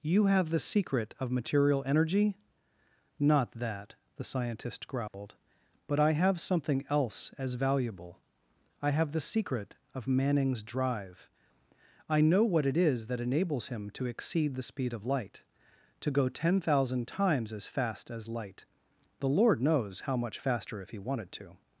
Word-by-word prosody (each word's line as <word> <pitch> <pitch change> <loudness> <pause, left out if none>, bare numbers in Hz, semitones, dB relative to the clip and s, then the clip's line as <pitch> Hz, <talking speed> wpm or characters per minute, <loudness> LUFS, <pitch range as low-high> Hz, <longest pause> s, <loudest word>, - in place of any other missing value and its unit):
"You 190 +7 +4
have 190 -4 +4
the 165 0 +1
secret 135 - +1
of 130 -2 -3
material 140 +3 +3
energy?" 165 +9 +3 0.9
"Not 145 -3 +4
that," 115 -3 -6 0.2
the 135 - -7
scientist 120 -2 -3
growled, 105 -6 -7 0.5
"but 145 0 -1
I 155 +1 +5
have 180 +3 +2
something 155 -7 +1
else 145 -6 0
as 130 -2 -3
valuable. 120 -9 -2 0.6
I 145 - +1
have 150 +1 +1
the 160 +1 -1
secret 130 - -1 0.2
of 130 -1 -8
Manning's 135 -2 +2
drive: 110 -5 -4 0.8
I 155 -1 +3
know 165 +7 +6
what 170 -10 +2
it 135 +3 +1
is 135 -11 +2
that 125 0 -3
enables 140 - 0
him 105 -5 -7
to 125 +4 -4
exceed 145 +4 -1
the 130 - -4
speed 125 0 -2
of 115 -2 -8
light... 125 -6 -3 0.6
to - - -1
go 135 -2 +2
ten 165 +9 +1
thousand 135 -7 +1
times 145 - 0
as 105 -2 -4
fast 115 -6 -3
as 115 -2 -8
light... 115 -4 -8 0.5
the 135 - 0
Lord 195 - +5
knows 130 -10 +1
how 135 -3 -2
much 120 -2 -4
faster 120 -5 -3
if 95 - -13
he 110 - -9
wanted 110 -2 -5
to." - - -11
135 Hz, 160 wpm, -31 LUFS, 115-150 Hz, 0.9 s, know